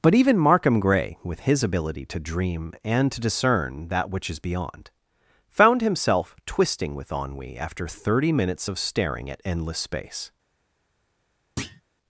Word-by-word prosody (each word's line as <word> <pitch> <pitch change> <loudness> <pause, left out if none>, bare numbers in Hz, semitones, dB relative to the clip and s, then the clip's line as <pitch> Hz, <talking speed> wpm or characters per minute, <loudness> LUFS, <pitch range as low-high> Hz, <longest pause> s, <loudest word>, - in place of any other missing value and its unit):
But 160 +6 +8
even 260 -3 +6
Markham 150 -6 +6
Gray, 95 -4 +1
with 85 -3 -8
his 140 -1 +2
ability 80 -9 -3
to - - -7
dream 85 0 -4
and 125 +5 +2
to 120 - -7
discern 90 - 0
that 90 +1 -1
which 95 -1 -5
is 80 - -9
beyond, 90 0 -7 0.6
found 230 +4 +7
himself 165 - +1
twisting 70 - 0
with 70 - -12
ennui 70 -2 -7
after - - -7
thirty 130 +10 0
minutes 100 - -1
of 100 - -5
staring 70 - -2
at 65 - -11
endless 85 -3 -4
space. - - -6
95 Hz, 145 wpm, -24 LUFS, 80-135 Hz, 0.6 s, But